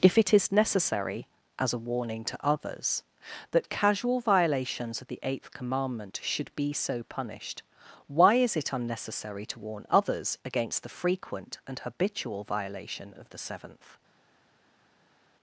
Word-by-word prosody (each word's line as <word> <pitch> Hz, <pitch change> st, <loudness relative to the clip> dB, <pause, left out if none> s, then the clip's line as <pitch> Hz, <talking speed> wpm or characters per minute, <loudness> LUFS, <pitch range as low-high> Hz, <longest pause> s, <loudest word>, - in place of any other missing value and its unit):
If 185 Hz, +3 st, +8 dB
it 220 Hz, -1 st, +6 dB
is 205 Hz, -2 st, +7 dB
necessary, 200 Hz, -3 st, +3 dB, 0.3 s
"as 130 Hz, -2 st, +2 dB
a 120 Hz, -2 st, -4 dB
warning 120 Hz, -2 st, -3 dB
to -, -, -3 dB
others," 150 Hz, +1 st, 0 dB, 0.5 s
that -, -, +3 dB
casual 210 Hz, +5 st, +3 dB
violations 140 Hz, -, +2 dB
of 130 Hz, -, -16 dB
the -, -, -7 dB
eighth 135 Hz, 0 st, -4 dB
commandment 125 Hz, -5 st, -4 dB
should 150 Hz, -, -1 dB
be 145 Hz, 0 st, -1 dB
so 120 Hz, -4 st, 0 dB
punished, -, -, -7 dB, 0.5 s
why 170 Hz, +8 st, +8 dB
is 245 Hz, -6 st, +4 dB
it 145 Hz, -3 st, -1 dB
unnecessary 110 Hz, -4 st, -4 dB
to 115 Hz, -, -7 dB
warn 110 Hz, -1 st, -9 dB
others -, -, +3 dB
against 115 Hz, -, -1 dB
the -, -, -11 dB
frequent 180 Hz, +1 st, -3 dB
and 135 Hz, -1 st, -8 dB
habitual 175 Hz, -, -3 dB
violation 100 Hz, -1 st, -5 dB
of -, -, -19 dB
the -, -, -16 dB
seventh? -, -, -10 dB
130 Hz, 140 wpm, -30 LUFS, 115-185 Hz, 0.5 s, If